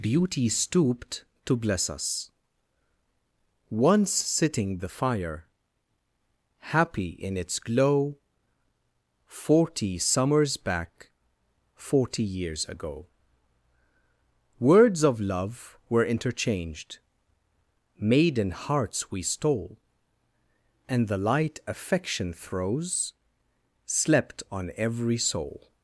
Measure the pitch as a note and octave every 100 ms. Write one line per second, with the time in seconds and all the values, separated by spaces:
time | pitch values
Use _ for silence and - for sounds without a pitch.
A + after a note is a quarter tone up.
0 | G2+ D3 F3+ - A#2 - - F3+ C3 B2
1 | - - _ _ - B2 A2+ F#2 - D2
2 | - - - _ _ _ _ _ _ _
3 | _ _ _ _ _ _ _ A2 C#3 G#3
4 | G3+ - - - D#3+ B2 G2 F#2 F2+ -
5 | C3 A2 E2+ D#2 - _ _ _ _ _
6 | _ _ _ _ _ _ - D#3 E3 -
7 | F2+ F2+ F#2+ F#2+ F2 - - A#2 C#3 C#3+
8 | C#3+ C#3+ _ _ _ _ _ _ _ _
9 | _ _ _ - - D#3 D#3+ - G2+ F2+
10 | - - C3+ D3+ D3 - - F2 E2+ _
11 | - _ _ _ _ _ _ _ - C#3+
12 | A#2+ - G#2+ F#2 F2 D#2 - - - C#2+
13 | F2+ _ _ _ _ _ _ _ _ _
14 | _ _ _ _ _ _ A#2+ F#3+ A#3+ E3+
15 | D3 A2 G2 F#2 G2 A#2+ - - _ A#2
16 | G2+ A#2 B2+ - - G2 E2+ D#2 - -
17 | _ _ _ _ _ _ _ _ _ _
18 | G#2+ C3 E3+ B2 G2 E2+ - C#3+ G#2 -
19 | - G2 - - D3+ B2 E2+ G#2 _ _
20 | _ _ _ _ _ _ _ _ - B2+
21 | A2 G2 G2+ C#3 D#3+ - - F#2 - F#3
22 | - - F2+ - - F#2 F#2 C3+ F3 -
23 | - _ _ _ _ _ _ _ - -
24 | - D3+ - - - F#2+ F2+ - A2+ A#2
25 | A#2 A#2 - G2+ C#2+ - _ _